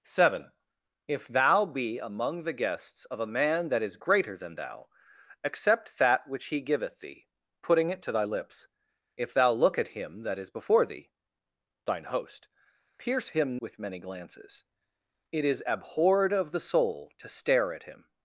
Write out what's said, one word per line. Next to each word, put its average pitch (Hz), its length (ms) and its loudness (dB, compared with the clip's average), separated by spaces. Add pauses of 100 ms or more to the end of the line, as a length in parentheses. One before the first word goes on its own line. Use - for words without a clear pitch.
Seven, 104 480 2 (560)
If 143 200 -6
thou 147 400 4
be 123 320 -4
among 117 420 -4
the 160 120 -4
guests 107 520 -4
of 120 140 -8
a 113 80 -2
man 151 420 0
that 120 140 0
is 98 140 -6
greater 165 420 0
than 82 180 -12
thou, - 320 -10 (560)
accept 214 540 0
that 127 280 4
which 135 200 -8
he 147 160 -4
giveth 127 380 -2
thee, 71 280 -16 (340)
putting 165 280 4
it 185 140 -6
to 127 80 -4
thy 107 120 2
lips. - 440 -6 (500)
If 120 160 -6
thou 127 180 6
look 135 260 2
at - 100 -2
him 92 340 -10
that 101 160 -4
is 95 120 -10
before 165 360 4
thee 78 260 -16 (720)
(thine 87 220 -2
host), - 420 -6 (500)
pierce 254 320 -2
him 135 320 0
with 110 220 -8
many 95 180 -6
glances. 90 680 -12 (680)
It 151 140 0
is 123 200 0
abhorred 180 680 2
of 170 180 0
the 165 80 -4
soul 87 560 0
to - 140 -16
stare 117 420 2
at 78 120 -10
him. - 260 -20 (140)